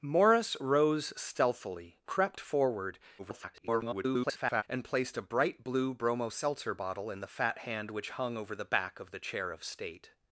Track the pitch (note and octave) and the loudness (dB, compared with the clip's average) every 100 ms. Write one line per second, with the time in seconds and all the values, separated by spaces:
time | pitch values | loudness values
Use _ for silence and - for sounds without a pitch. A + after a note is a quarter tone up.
0 | C#3+ D#3+ G#3 A#3 A3+ - C3 C#3+ D3+ D3+ | 4 6 8 8 4 -4 4 6 6 4
1 | C#3+ - - - B2 A#2+ G#2 F2 E2+ _ | -2 -10 -8 2 2 2 -6 -8 -12 _
2 | - - F#3+ - - C#3+ C3+ G#2+ F#2+ - | -4 2 2 0 -2 2 4 2 -6 -8
3 | - - F#2+ - - - A#2 A2+ A2+ G2 | -20 -16 -12 -10 -12 -10 -2 0 0 -2
4 | B2+ C3 B2+ - B2 A2 - B2+ A#2 C3 | 0 2 0 -2 -2 -2 -2 -6 -2 -2
5 | B2+ - G2 A#2+ D#3+ - B2+ C3 C3 B2+ | -2 -6 -2 2 2 0 -2 0 0 0
6 | A#2 A#2+ A#2 - D3 C#3+ A2+ G2+ F#2 F#2+ | 0 0 -2 -2 -4 -2 -6 -4 -4 -4
7 | G#2+ G2 G2 - A#2+ - - A2 G#2+ G#2+ | -6 -8 -10 -2 -2 -2 -6 -6 -4 -6
8 | - - B2 A2+ G#2 G2+ G2+ A2+ F#2 - | -6 -4 -4 -4 -6 -8 0 0 0 -10
9 | G2 F#2+ - G#2+ F#2+ - - - F#2+ D#2+ | -14 -10 -6 -4 -4 -6 -10 -10 -10 -10
10 | - _ _ | -20 _ _